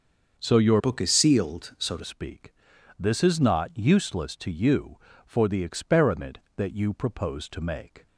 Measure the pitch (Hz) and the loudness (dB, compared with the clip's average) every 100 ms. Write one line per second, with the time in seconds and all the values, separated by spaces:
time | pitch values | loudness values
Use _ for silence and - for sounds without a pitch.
0 | _ _ _ _ - 117 110 107 127 123 | _ _ _ _ 2 4 6 4 2 -2
1 | - - 151 127 78 85 - _ - 82 | 0 2 4 4 0 -8 -14 _ -8 -8
2 | 95 - 73 - - _ _ _ _ - | -10 -12 -12 -12 -20 _ _ _ _ -4
3 | 95 113 180 165 123 82 85 - 110 202 | -2 2 2 4 2 2 -2 -2 4 4
4 | - 92 76 - - 80 120 120 71 - | 2 -6 -6 -8 -8 -2 0 0 -2 -20
5 | _ - _ 120 107 98 85 - - 165 | _ -20 _ 0 0 0 -4 -8 0 2
6 | 139 73 67 - _ - 98 104 104 98 | 4 0 -8 -14 _ -8 -6 -2 -4 -2
7 | 123 - 87 69 - - 82 85 - - | -6 -4 -6 -6 -10 -8 -6 -8 -12 -20
8 | _ | _